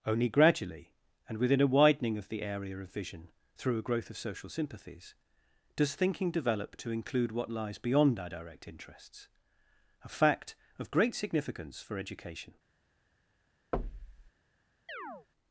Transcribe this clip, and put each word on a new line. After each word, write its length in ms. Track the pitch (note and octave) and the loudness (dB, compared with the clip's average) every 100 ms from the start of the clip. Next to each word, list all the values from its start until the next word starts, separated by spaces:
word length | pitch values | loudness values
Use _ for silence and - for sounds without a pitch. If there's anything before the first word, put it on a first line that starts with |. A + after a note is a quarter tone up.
Only 260 | - A#2 A#2+ | 0 0 2
gradually 640 | C#3 D#3+ E3 F#2 E2 - _ _ _ - | 8 6 6 -6 -10 -16 _ _ _ -10
and 80 | A2 | -2
within 240 | B2 C3+ | 4 4
a 60 | C#3 | 6
widening 500 | C3+ D3+ D3 A#2 G#2+ | 8 8 6 0 -2
of 120 | G2+ | -6
the 120 | A2 | -6
area 360 | G2+ G2+ G2 F#2+ | -4 -6 -6 -8
of 120 | F#2+ | -8
vision 380 | G#2+ F2+ E2+ E2+ _ _ | -6 -8 -10 -16 _ _
through 220 | - C3 A2+ | -6 -2 -2
a 60 | |
growth 260 | A2 A#2+ - | 0 -4 -4
of 80 | G#2+ | -8
social 320 | A2+ F#2+ - | -8 -8 -8
sympathies 640 | - D3 C3 - D#2 - _ _ _ _ _ _ | -4 -4 -6 -14 -16 -18 _ _ _ _ _ _
does 200 | - C#3+ | -2 -2
thinking 360 | - F#3+ F#3 F3+ | 2 0 2 -2
develop 440 | E3 B2 G#2+ - - | 0 0 0 -4 -8
to 140 | A#2+ | -4
include 400 | A2+ - B2+ A#2+ | -4 -2 0 0
what 200 | A2 A2+ | -2 -4
lies 260 | A2+ G#2+ G2+ | -4 -6 -4
beyond 420 | A#2+ C#3 D3 G#2 | 2 6 6 4
our 100 | F2+ | -4
direct 380 | E2+ E2 D#2+ - | -8 -10 -14 -16
interests: 640 | D#2+ - D2+ - - - _ _ _ _ _ _ _ | -14 -16 -18 -20 -20 -20 _ _ _ _ _ _ _
a 60 | - | -16
fact 480 | - D3+ - - - _ - | 2 4 4 -6 -20 _ -14
of 120 | A#2+ | 0
great 240 | D3+ A#3 | 2 2
significance 680 | - - D#3 - A2+ D#2 - | 0 -2 -2 -2 -8 -10 -12
for 160 | - G2+ | -8 -6
education. 560 | F#2 - - E2 - _ _ _ _ _ _ _ _ _ _ _ _ - - - - - - _ _ _ _ _ - C6+ G#4 F#4 A4 _ _ | -6 -10 -12 -12 -16 _ _ _ _ _ _ _ _ _ _ _ _ -4 -4 -10 -16 -20 -20 _ _ _ _ _ -14 -12 -10 -12 -18 _ _